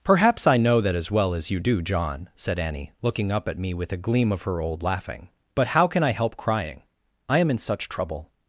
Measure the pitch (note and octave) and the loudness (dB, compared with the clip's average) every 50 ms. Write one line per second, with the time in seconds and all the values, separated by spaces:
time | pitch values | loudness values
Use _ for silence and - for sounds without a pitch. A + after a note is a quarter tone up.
0 | _ - G3+ E3+ G3+ A#3 A#3 - - D#3+ C3+ A#2+ A2+ A#2 A#2+ A#2 G2+ G2 F2+ F2 | _ 4 4 6 6 4 4 4 4 4 6 6 6 6 4 4 4 2 0 0
1 | D#2+ D#2+ G2+ G#2+ G2 F#2 F2 E2+ D#2 - G2 F2+ F2+ B2 A#2+ F2+ E2+ F2 G2 E2+ | -2 0 0 2 2 2 0 -4 -4 -4 -4 -2 0 0 0 0 0 -2 -2 -2
2 | E2+ D2+ C#2+ C#2+ F2+ - _ - - - F2+ F2 E2 D#2+ D2+ C#2+ C#2+ - _ _ | -2 -2 -6 -8 -12 -16 _ -6 -4 -4 -2 -2 -4 -4 -4 -8 -10 -12 _ _
3 | - A#2+ - - G#2 G2 G2+ G#2+ - - - - F#2 F#2 F2+ E2+ F2+ - F#2+ F2+ | -4 -4 -2 -2 -2 0 -2 -2 -2 -4 -6 -4 -4 -4 -2 -4 -4 -4 -6 -6
4 | F#2 A2+ A#2 B2 B2 G#2+ G2+ F#2+ - G2+ F#2 E2+ D#2+ D#2+ D#2+ E2 E2+ F2+ F#2+ F2+ | -2 0 0 2 2 2 0 0 -2 -4 -4 -2 -2 -4 -4 -4 -2 -2 -2 -4
5 | - - C2 - - - _ _ _ _ _ C#3 B2+ A#2+ - D#3 F3+ E3+ - F3+ | -6 -10 -12 -12 -14 -20 _ _ _ _ _ 0 0 2 4 2 2 4 2 0
6 | D#3 C3+ G#2+ - A#2 A2+ - - - A2+ A2 A2 F2 D2+ C2 C2+ _ _ _ _ | 0 0 0 0 -2 -2 -2 -4 -2 0 0 0 -2 -6 -10 -14 _ _ _ _
7 | _ _ _ _ _ - C3 E3 F3+ D#3 B2+ A2+ - - G#2+ - - - - - | _ _ _ _ _ 0 2 2 2 2 0 0 0 -2 -2 -4 -4 -8 -4 -6
8 | F#2 D#2+ D#2+ D2+ D#2+ _ _ _ _ | -4 -4 -6 -10 -10 _ _ _ _